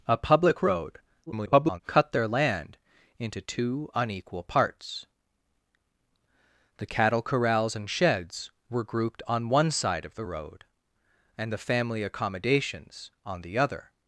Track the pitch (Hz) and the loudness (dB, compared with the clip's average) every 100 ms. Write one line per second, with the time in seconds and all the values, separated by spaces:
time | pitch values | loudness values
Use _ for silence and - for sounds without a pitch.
0 | - 113 - 156 175 - 104 87 76 - | 0 0 4 6 6 2 0 0 -4 -14
1 | _ _ - 107 104 139 156 87 - 151 | _ _ -12 -8 4 4 4 -4 2 2
2 | - 127 110 120 147 92 76 - _ _ | 4 0 0 0 0 -2 -8 -20 _ _
3 | _ _ 117 - - - 120 135 151 - | _ _ -8 -8 -6 -2 -2 -2 -4 -2
4 | 117 95 - 90 - 139 98 - - - | -2 -4 -8 -10 -2 0 0 -2 -14 -14
5 | - _ _ _ _ _ _ _ _ _ | -14 _ _ _ _ _ _ _ _ _
6 | _ _ _ _ _ _ _ - 107 - | _ _ _ _ _ _ _ -12 -6 2
7 | 110 117 - 131 117 113 113 110 104 - | 4 2 0 0 2 2 0 -4 -6 0
8 | 175 104 87 - - _ _ 120 107 117 | 2 2 -4 -14 -16 _ _ -4 -2 -2
9 | 113 - - 117 117 135 160 - 120 82 | -2 -4 -2 -2 2 4 4 2 -2 -2
10 | 80 - 87 80 76 - - _ _ _ | -6 -10 -8 -8 -8 -16 -20 _ _ _
11 | _ _ _ - 110 107 - 123 117 110 | _ _ _ -8 -6 -6 0 0 0 -2
12 | 101 - 104 92 117 139 - 87 - - | -4 -4 -6 -2 2 2 0 -10 -16 -18
13 | - _ 104 90 85 107 139 85 - _ | -20 _ -10 -10 -4 0 0 -2 -12 _